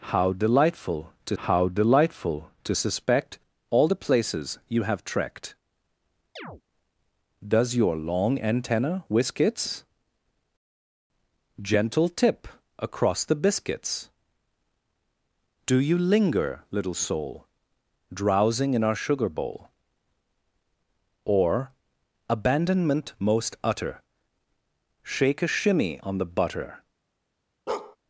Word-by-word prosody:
How 95 +1 +2
delightful 110 - +1
to - - -2
how 90 +1 +2
delightful 105 - +2
to - - -2
suspect - - 0 0.3
All 120 +6 +6
the 195 - -1
places 110 - 0
you 115 -1 +1
have 100 -3 -3
trekked: - - -5 1.9
Does 120 +4 +2
your 105 -9 +2
long 90 +11 0
antenna 125 +9 -1
whisk 115 +4 +1
its - - 0 1.8
Gentle 110 +10 +2
tip 235 +8 +1 0.3
across - - 0
the 155 - +2
biscuits? 195 +7 -1 1.6
Do 130 - +4
you 155 +6 +3
linger, 185 0 +2
little 95 -3 -3
soul, 80 -2 -4 0.7
Drowsing 105 +7 +2
in 115 - +2
our 110 0 +2
sugar 140 +1 0
bowl? 80 - -8 1.6
Or, 105 +7 +2 0.6
abandonment 150 - +1
most 110 +3 0
utter, - - -3 1.0
Shake 140 +3 0
a 170 - +2
shimmy 200 -2 +1
on 95 -1 -5
the 90 -2 -4
butter? - - -4
115 Hz, 95 wpm, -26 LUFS, 100-145 Hz, 1.9 s, All